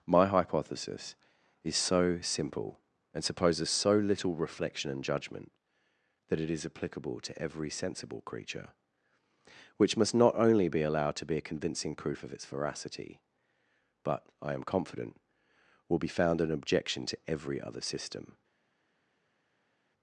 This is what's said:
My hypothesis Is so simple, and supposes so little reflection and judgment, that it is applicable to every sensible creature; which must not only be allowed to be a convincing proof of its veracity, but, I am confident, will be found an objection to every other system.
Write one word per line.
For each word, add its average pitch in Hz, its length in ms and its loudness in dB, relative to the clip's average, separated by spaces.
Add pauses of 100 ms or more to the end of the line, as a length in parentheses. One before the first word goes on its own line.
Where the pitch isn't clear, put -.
My 87 180 8
hypothesis - 880 -2 (480)
Is 80 120 -4
so 90 460 2
simple, 64 580 -6 (340)
and 80 80 -6
supposes 82 460 2
so - 260 2
little 101 400 2
reflection 78 560 -4
and 67 140 -4
judgment, 60 480 -6 (800)
that 80 100 0
it 80 100 -2
is 80 140 -2
applicable 73 560 -8
to - 220 -12
every 78 280 -6
sensible - 520 -8
creature; - 480 -12 (1040)
which 104 220 6
must 107 160 4
not 117 240 8
only 110 320 6
be 78 140 2
allowed 76 320 0
to 73 100 -10
be 80 100 -2
a 73 120 -4
convincing 80 480 -6
proof - 280 -6
of 65 80 -12
its - 140 -14
veracity, 67 760 -8 (840)
but, 73 240 -4 (160)
I 73 120 -4
am 67 100 -6
confident, 67 540 -4 (720)
will 85 100 4
be 80 80 -2
found 85 320 2
an 80 100 2
objection 73 540 -2
to - 140 -6 (100)
every 71 320 -4
other - 220 -10
system. - 560 -10 (1600)